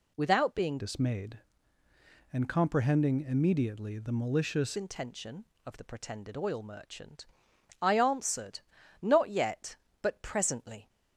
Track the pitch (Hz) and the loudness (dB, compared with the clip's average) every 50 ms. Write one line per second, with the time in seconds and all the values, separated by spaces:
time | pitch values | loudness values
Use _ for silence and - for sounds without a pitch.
0 | _ _ _ - 151 147 190 240 294 262 _ 214 185 156 143 135 127 107 - - | _ _ _ -4 4 4 4 4 4 2 _ 0 0 0 -2 -4 -6 -6 0 0
1 | 127 127 117 101 95 110 117 - _ _ _ _ _ _ _ _ _ _ _ _ | 0 2 2 -2 -6 -8 -12 -16 _ _ _ _ _ _ _ _ _ _ _ _
2 | _ - - - _ _ - 127 123 - - 165 170 156 - 151 117 135 147 151 | _ -20 -20 -20 _ _ -2 -2 -2 0 2 2 2 4 2 2 4 4 4 4
3 | 151 139 131 131 151 131 127 135 151 180 190 147 123 110 107 104 107 107 107 110 | 4 4 2 0 0 0 2 4 4 4 4 4 2 0 -2 -6 -8 -8 -8 -6
4 | 107 117 120 117 120 120 131 156 156 - - 156 139 - - 208 196 190 - - | -4 -4 -2 -2 0 0 0 0 0 0 0 0 -2 0 -4 -6 -8 -8 -8 -10
5 | 139 120 - - - 110 127 185 226 _ _ _ _ 131 - - 113 - - 113 | -10 -10 -10 -14 -14 -12 -12 -14 -16 _ _ _ _ -16 -16 -16 -14 -14 -12 -12
6 | - - 113 107 101 104 104 135 180 208 151 113 107 107 104 101 - _ - - | -10 -10 -10 -10 -10 -10 -8 -4 -4 -2 -4 -4 -6 -10 -14 -14 -14 _ -14 -16
7 | - - 147 - - - _ _ _ _ _ _ _ _ - _ 180 185 208 220 | -14 -16 -18 -20 -20 -20 _ _ _ _ _ _ _ _ -8 _ 2 4 6 6
8 | 240 262 269 262 - - - 131 107 98 - - _ _ _ - - - - _ | 4 4 2 0 -2 -4 -4 -4 -8 -12 -14 -16 _ _ _ -20 -20 -20 -16 _
9 | - 208 277 330 302 - 208 190 123 110 98 _ - - - _ _ _ _ _ | 4 6 6 6 6 4 0 0 0 0 -2 _ -12 -16 -16 _ _ _ _ _
10 | - 208 - _ - - - 214 185 - 139 117 _ 113 113 104 - _ _ _ | -2 -2 -2 _ -16 -4 -2 0 0 0 -2 -4 _ -14 -16 -16 -18 _ _ _
11 | _ _ _ | _ _ _